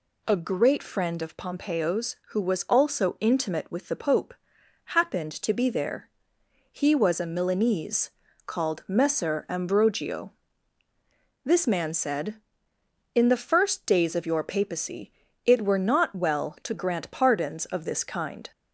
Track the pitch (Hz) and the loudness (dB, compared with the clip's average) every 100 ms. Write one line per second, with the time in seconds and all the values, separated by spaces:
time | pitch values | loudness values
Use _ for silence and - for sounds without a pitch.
0 | _ _ - 196 165 185 240 294 - - | _ _ -2 -2 0 4 4 4 -2 -4
1 | 175 170 160 - 185 180 - 165 156 196 | -2 -4 -8 -8 -8 -8 -4 -2 0 -2
2 | 233 - _ 220 185 185 - 240 294 - | -4 -10 _ -4 -2 -2 2 4 4 0
3 | 185 - 220 262 - 165 - 175 - 165 | -2 0 0 2 0 -4 -4 -10 -6 -4
4 | - 247 - - _ _ _ _ - 339 | 2 0 0 -20 _ _ _ _ -2 -2
5 | 339 180 156 - - 202 247 214 143 - | 0 -4 -6 -4 -2 0 0 0 -4 -8
6 | - _ _ _ _ _ _ - 285 294 | -14 _ _ _ _ _ _ 0 2 4
7 | 196 170 170 170 180 185 233 185 - - | 4 2 -2 -2 0 2 2 0 -2 -6
8 | - _ _ _ - - 160 156 - 196 | -6 _ _ _ -10 -4 -4 -4 -2 2
9 | 277 - 165 156 - 180 175 202 220 208 | 2 0 -2 -2 -4 -6 0 4 2 2
10 | - 82 190 _ _ _ _ _ _ _ | -6 -6 -10 _ _ _ _ _ _ _
11 | _ _ _ _ 247 339 - 185 156 165 | _ _ _ _ 0 2 2 0 -2 -4
12 | 147 143 175 220 _ _ _ _ _ _ | -4 -4 -4 -8 _ _ _ _ _ _
13 | _ - 240 240 - 330 392 - - 185 | _ 2 4 4 2 2 2 -2 0 2
14 | 165 170 165 160 156 196 202 165 - 120 | 2 -2 -2 -2 -2 -2 -2 -4 -8 -10
15 | - _ _ _ - 240 202 196 190 294 | -14 _ _ _ 4 4 4 0 2 2
16 | 349 185 165 147 143 - - 180 180 170 | 0 0 0 0 -4 -8 -8 -4 -2 -4
17 | - - 262 196 151 - - 175 160 - | -8 2 4 4 -2 -6 -6 -6 -4 -6
18 | - 185 156 185 - _ _ | -6 -6 -6 -8 -16 _ _